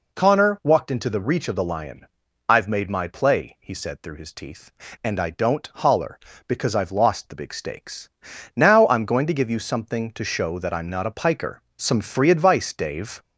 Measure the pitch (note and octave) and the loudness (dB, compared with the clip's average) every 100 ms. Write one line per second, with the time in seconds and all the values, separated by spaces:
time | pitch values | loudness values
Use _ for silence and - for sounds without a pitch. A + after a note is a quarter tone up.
0 | _ - F#3+ G3 G#3 G3+ D3 D#3 - B2 | _ 2 4 6 4 2 4 4 2 -4
1 | B2 G2+ G#2 F3 B2+ G2 F2 D#2+ D2 B1+ | -2 -2 0 -2 -2 -4 -2 -4 -8 -14
2 | - _ _ _ - A2+ G2 G#2 G2 F#2+ | -20 _ _ _ 2 4 4 -4 -2 -4
3 | F2 - C3+ A2 C2+ _ - F#2 E2 D2 | -6 0 2 2 -4 _ -14 -10 -10 -10
4 | E2 D2+ D#2 - C#2+ D#2 - _ - - | -12 -14 -16 -14 -16 -16 -20 _ -20 -8
5 | A#2 F#2+ E2+ E2 A#2 D3+ - - D3+ G#2+ | -6 -2 -4 0 0 0 -6 0 2 2
6 | C2+ - - - _ B2 B2+ G2+ F2 F#2+ | 0 -12 -20 -20 _ -4 -2 -2 -2 2
7 | A2+ G2 - C#2+ C#2+ - - - - - | 2 2 -12 -14 -12 -10 -10 -12 -14 -18
8 | - _ - - - - E3+ A3 A3 A#2+ | -18 _ -20 -20 -10 2 6 8 6 4
9 | G#2 A#2+ D#3 D3 A#2 A2+ - A#2+ A2+ A#2 | 2 0 0 -2 -2 -2 -4 -6 -4 -6
10 | A2+ - G#2+ - E2+ F2 F2 E2+ E2+ F#2 | -6 -8 -6 -4 -4 -2 -4 -4 -6 -6
11 | G#2 - E3+ D#3+ - - _ _ - A#2 | -6 -2 -2 0 -6 -10 _ _ -2 -2
12 | - - D3 E3+ F#3 C#3+ - - D#2 D2+ | 0 2 4 6 4 4 -2 -6 -6 -6
13 | G#2+ - _ | -10 -14 _